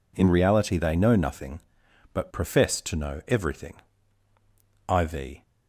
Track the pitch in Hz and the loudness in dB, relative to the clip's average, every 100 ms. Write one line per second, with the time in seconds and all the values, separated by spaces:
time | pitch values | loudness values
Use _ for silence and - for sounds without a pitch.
0 | _ - 95 87 92 107 - 90 80 82 | _ 0 4 6 4 4 2 -2 0 2
1 | 107 110 71 - 67 76 _ _ _ _ | 4 2 0 -6 -14 -14 _ _ _ _
2 | _ - - - 87 143 120 - - 80 | _ -8 -8 -8 -2 2 2 -2 -6 -8
3 | 73 73 - 120 85 67 - - _ _ | -6 -10 -4 -2 -2 -6 -14 -20 _ _
4 | _ _ _ _ _ _ _ _ - 90 | _ _ _ _ _ _ _ _ -2 0
5 | 82 80 67 - _ _ | 0 -6 -10 -16 _ _